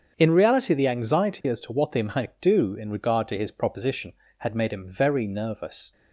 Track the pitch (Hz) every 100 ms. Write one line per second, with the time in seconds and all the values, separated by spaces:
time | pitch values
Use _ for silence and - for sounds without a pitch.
0 | _ _ 160 170 214 262 262 139 135 123
1 | 113 156 202 - 135 117 - 117 151 127
2 | 110 135 110 _ 180 208 104 101 107 101
3 | 117 113 110 101 104 - 110 - 123 -
4 | - _ _ _ 120 113 110 101 95 92
5 | 139 139 107 101 113 107 - - - _
6 | _